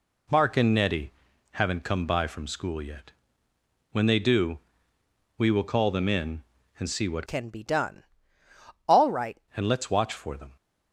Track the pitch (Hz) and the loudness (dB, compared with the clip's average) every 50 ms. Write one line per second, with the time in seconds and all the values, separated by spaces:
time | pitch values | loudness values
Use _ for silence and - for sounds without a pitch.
0 | _ _ _ _ _ - 147 156 151 131 - 135 120 113 110 110 101 95 85 80 | _ _ _ _ _ 0 2 2 2 2 2 2 4 4 4 4 2 2 0 -2
1 | 73 - _ _ _ _ _ _ _ _ - - 101 92 90 87 - - 101 95 | -6 -8 _ _ _ _ _ _ _ _ -2 -2 0 0 0 -4 -2 -2 -2 -2
2 | 85 80 87 85 82 78 - 82 76 73 - - - 92 80 78 73 71 73 73 | 0 0 0 0 0 -2 -6 -10 -10 -10 -10 -8 -8 -6 -6 -6 -8 -10 -12 -14
3 | - - _ _ _ _ _ _ _ _ _ _ _ _ _ _ _ _ - 107 | -18 -20 _ _ _ _ _ _ _ _ _ _ _ _ _ _ _ _ -2 0
4 | 107 110 113 110 95 127 123 107 90 82 80 - _ _ _ _ _ _ _ _ | 2 4 2 2 4 2 2 2 2 0 -4 -10 _ _ _ _ _ _ _ _
5 | _ _ _ _ _ _ _ - 113 113 107 101 98 - - 117 110 104 92 92 | _ _ _ _ _ _ _ 0 0 2 2 2 0 0 0 0 2 2 0 0
6 | 92 101 104 90 78 80 80 78 - _ _ _ _ _ _ - 92 87 - - | 0 0 0 -2 -2 -6 -8 -10 -14 _ _ _ _ _ _ -10 -8 -8 -4 -4
7 | 110 92 82 80 - - - 135 120 113 110 110 110 - 156 156 123 - 52 - | -4 -4 -4 -6 -8 -6 -10 -10 -10 -10 -14 -14 -6 -2 -2 -2 -2 -4 -8 -16
8 | _ _ _ _ _ _ _ _ _ _ - - - - - _ _ - 170 233 | _ _ _ _ _ _ _ _ _ _ -20 -20 -20 -20 -20 _ _ 4 6 6
9 | 302 285 180 123 120 113 - _ _ _ - - 101 104 127 127 - - 98 101 | 6 4 0 -2 -4 -6 -8 _ _ _ -4 -2 0 0 0 0 0 0 2 2
10 | 113 - - - - 80 71 71 73 67 - _ _ _ _ _ _ _ | 2 0 -4 -10 -10 -10 -10 -10 -14 -18 -20 _ _ _ _ _ _ _